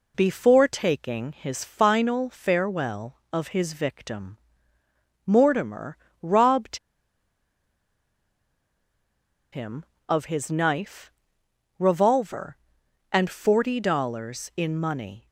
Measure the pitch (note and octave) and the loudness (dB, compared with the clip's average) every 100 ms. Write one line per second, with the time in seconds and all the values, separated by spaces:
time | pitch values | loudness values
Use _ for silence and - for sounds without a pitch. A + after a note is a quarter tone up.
0 | _ - F#3+ - B3 B3+ C4+ - F#3+ D3 | _ 0 0 4 6 6 6 0 -2 -2
1 | - A2+ B2+ - C#3+ C3 - - G#3+ A3 | -4 -8 -8 -8 -10 -8 -12 2 2 4
2 | A#3 B3 B3+ - - F3 G3 F3+ B2+ G#2 | 0 -2 -6 -6 0 0 0 -4 -4 -6
3 | A2+ _ _ E3 D#3 F#3+ E3+ D3+ C#3+ _ | -12 _ _ -6 -4 -4 -4 -4 -6 _
4 | - G#2+ F#2+ G#2+ _ _ _ _ _ _ | -12 -10 -12 -18 _ _ _ _ _ _
5 | _ _ - G#3+ C#4 C4 A#2+ G#2 - - | _ _ 2 6 6 2 -4 -8 -12 -14
6 | _ _ E3 G#3 A#3+ C4 A3 - _ _ | _ _ 2 4 6 4 -2 -16 _ _
7 | _ _ _ _ _ _ _ _ _ _ | _ _ _ _ _ _ _ _ _ _
8 | _ _ _ _ _ _ _ _ _ _ | _ _ _ _ _ _ _ _ _ _
9 | _ _ _ _ _ D3 A2 B2 - _ | _ _ _ _ _ -12 -10 -10 -14 _
10 | - D#3 - D#3+ - D#3+ E3 D3 G#3 - | -2 -2 -2 -8 -4 -2 0 -2 -8 -18
11 | - _ _ _ _ _ _ _ F#3 E3+ | -20 _ _ _ _ _ _ _ 0 4
12 | G3+ C4 G#3 - - - _ _ _ _ | 2 2 -2 -12 -14 -18 _ _ _ _
13 | _ F#3+ F#3 - - G#3 A#3 B3 G3+ D3+ | _ -2 0 0 2 2 0 -2 -2 -2
14 | B2+ A#2 A2+ B2 - - E3 D#3+ D#3+ C#3+ | -2 -6 -10 -12 -12 -6 -4 -2 -4 -6
15 | G2+ A2 _ | -10 -14 _